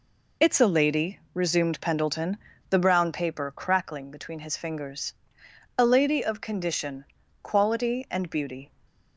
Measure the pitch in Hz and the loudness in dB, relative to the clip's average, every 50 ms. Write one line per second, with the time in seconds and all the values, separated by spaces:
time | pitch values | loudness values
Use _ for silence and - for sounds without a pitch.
0 | _ _ _ _ _ _ _ _ 330 330 - - 254 202 170 160 151 151 143 156 | _ _ _ _ _ _ _ _ 4 4 6 4 4 4 6 4 4 4 2 0
1 | 156 180 - - - _ _ 175 180 165 160 175 170 165 156 - - 170 160 151 | -2 -4 -6 -14 -20 _ _ -4 -2 2 2 2 2 2 0 -2 -2 -2 0 0
2 | 156 156 - 160 160 180 202 - - - - _ _ _ 196 185 175 190 180 175 | 0 -2 -2 -2 -4 -4 -4 -6 -10 -20 -20 _ _ _ 0 4 4 4 4 4
3 | 175 170 156 - 175 170 151 - 143 139 - - - - 185 185 - - 160 143 | 2 0 -2 -2 -4 -4 -2 -4 -8 -8 -8 -8 -2 0 0 0 0 -4 -10 -10
4 | 135 139 139 151 - - 165 156 151 156 - - - 165 160 151 147 139 139 143 | -10 -12 -14 -14 -12 -12 -10 -10 -8 -8 -8 -6 -6 -6 -6 -6 -8 -8 -10 -10
5 | - - - _ _ _ _ _ - - - - - _ _ - 247 240 247 262 | -10 -10 -12 _ _ _ _ _ -20 -20 -20 -20 -20 _ _ 2 4 6 6 4
6 | 285 285 302 294 233 220 214 214 - - 214 190 175 175 160 - - 143 135 135 | 4 4 0 0 0 -2 -4 -6 -6 -6 -6 -2 -2 -2 -4 -4 -6 -6 -8 -10
7 | 143 _ _ _ _ _ _ _ - - - 202 202 214 226 233 240 233 240 254 | -14 _ _ _ _ _ _ _ -10 0 2 2 4 4 2 0 0 -2 -2 -4
8 | 262 _ - 185 185 165 - 151 143 135 127 131 139 - _ _ _ _ _ _ | -6 _ -4 -4 -4 -2 -4 -4 -4 -4 -8 -12 -12 -16 _ _ _ _ _ _
9 | _ _ _ | _ _ _